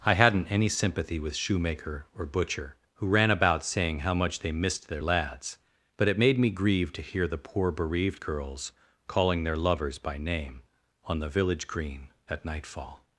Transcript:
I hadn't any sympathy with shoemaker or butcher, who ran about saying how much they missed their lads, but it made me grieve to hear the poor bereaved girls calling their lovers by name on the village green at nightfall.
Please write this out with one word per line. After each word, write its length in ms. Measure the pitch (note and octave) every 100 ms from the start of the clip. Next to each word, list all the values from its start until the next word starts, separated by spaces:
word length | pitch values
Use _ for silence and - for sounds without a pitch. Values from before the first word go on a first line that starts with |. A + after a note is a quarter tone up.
I 100 | G#2+
hadn't 340 | F#2 A#2 G2+ E2
any 200 | G2+ G#2+
sympathy 520 | - G2+ E2 E2 E2
with 160 | D2+
shoemaker 720 | - - F#2+ E2+ D#2 - D2 - -
or 80 |
butcher, 500 | D#2+ F2+ F2 - C#2 - _
who 120 | _ G2
ran 220 | G#2+ G#2+
about 340 | G2 F2+ D#2+
saying 360 | - G2+ E2+ D#2
how 160 | E2+
much 240 | F2+ F2 -
they 120 | E2+
missed 360 | D#2+ F#2 - -
their 160 | D#2
lads, 560 | D#2 F2 D2 C2+ - - _ _ _ -
but 100 | G2+
it 100 | G2
made 220 | B2 B2+
me 100 | A#2+
grieve 440 | F#2 G#2 F#2+ E2
to 80 | -
hear 260 | D#2+ F#2 F2
the 100 | D#2+
poor 340 | - G2+ F2+
bereaved 500 | E2 D#2+ E2+ F#2+ F#2+
girls 500 | - D2+ C2+ C2+ - _ _ _ -
calling 360 | G2+ F#2 F2
their 140 | D#2+ D#2+
lovers 400 | E2+ E2+ C#2+ C#2
by 200 | C#2+ C#2+
name 440 | D#2 E2+ C#2+ C2 _ _ _ _
on 160 | - E2
the 80 | D2+
village 400 | F#2+ F#2 E2+ -
green 420 | F2 D2+ C#2 C2+ _ -
at 160 | D#2
nightfall. 560 | - D#2 - - - - _